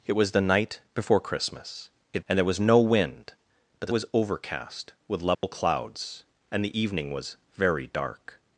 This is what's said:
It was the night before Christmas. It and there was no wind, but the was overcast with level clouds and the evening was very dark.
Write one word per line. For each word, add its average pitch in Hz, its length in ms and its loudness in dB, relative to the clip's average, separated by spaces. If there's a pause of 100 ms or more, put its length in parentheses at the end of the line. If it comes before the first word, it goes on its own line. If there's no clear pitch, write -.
It 104 80 0
was 104 160 4
the 101 100 4
night 98 400 2 (140)
before 107 240 4
Christmas. - 720 -8 (200)
It 92 160 -6
and 95 100 2
there 92 80 4
was 92 140 0
no 113 200 6
wind, 110 520 2 (480)
but 107 80 -6
the 113 80 -2
was 113 260 0
overcast 95 800 -2 (140)
with 87 160 -2
level 90 240 0
clouds - 760 -4 (280)
and 104 120 -2
the 107 160 -4
evening 87 320 -2
was 69 260 -8 (200)
very 80 300 0
dark. - 520 -8 (180)